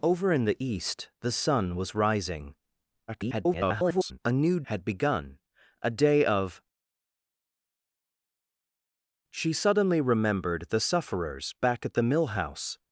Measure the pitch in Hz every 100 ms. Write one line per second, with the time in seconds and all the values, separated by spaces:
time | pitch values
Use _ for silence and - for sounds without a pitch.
0 | 160 180 190 156 110 - 131 95 - -
1 | - _ 120 - - 131 92 87 92 104
2 | 104 107 90 80 71 - _ _ _ _
3 | - 110 123 233 180 170 95 104 175 175
4 | - 64 117 131 160 180 135 104 95 95
5 | 143 107 69 67 _ _ _ _ 117 110
6 | 147 147 143 101 95 - _ _ _ _
7 | _ _ _ _ _ _ _ _ _ _
8 | _ _ _ _ _ _ _ _ _ _
9 | _ _ _ - 160 156 208 208 190 170
10 | 127 113 110 98 87 85 80 110 - 175
11 | - 95 80 69 - - 123 120 117 -
12 | 117 151 143 101 85 - - - _